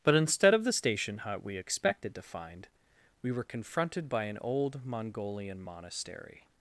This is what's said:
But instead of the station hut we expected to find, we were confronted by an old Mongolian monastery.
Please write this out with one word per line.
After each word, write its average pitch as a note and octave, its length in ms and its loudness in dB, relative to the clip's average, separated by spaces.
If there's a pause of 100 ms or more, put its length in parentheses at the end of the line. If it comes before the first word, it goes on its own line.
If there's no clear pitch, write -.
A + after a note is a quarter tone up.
But D3+ 120 8
instead D#3+ 400 8
of A3 100 4
the B3 80 2
station G#2 480 0
hut G2+ 260 -6
we G2 140 -6
expected - 560 -2
to F#2 80 -10
find, E2+ 460 -12 (540)
we B2+ 100 -2
were A#2+ 120 -2
confronted E3 640 -4
by A2+ 160 0
an G#2 160 -4
old C3+ 460 -2
Mongolian G#2 800 -6
monastery. F2 840 -12 (140)